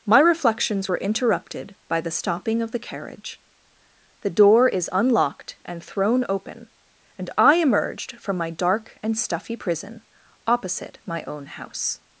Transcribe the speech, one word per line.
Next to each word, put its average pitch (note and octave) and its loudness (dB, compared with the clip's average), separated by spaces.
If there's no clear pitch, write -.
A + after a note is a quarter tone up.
My A3 6
reflections A#3 2
were F#3 -2
interrupted G3 -2
by E3 0
the D#3+ -6
stopping G#3+ -4
of A3 -6
the - -6
carriage. - -12
The G3 -4
door G#3+ 8
is F3+ -2
unlocked G3 0
and E3+ -8
thrown A3+ 0
open, - -6
and F#3 -6
I B3+ 6
emerged A3 0
from F#3+ -4
my E3 -2
dark F#3+ -2
and A3 -2
stuffy - -4
prison - -6
opposite - -4
my E3+ -6
own D3 -10
house. - -10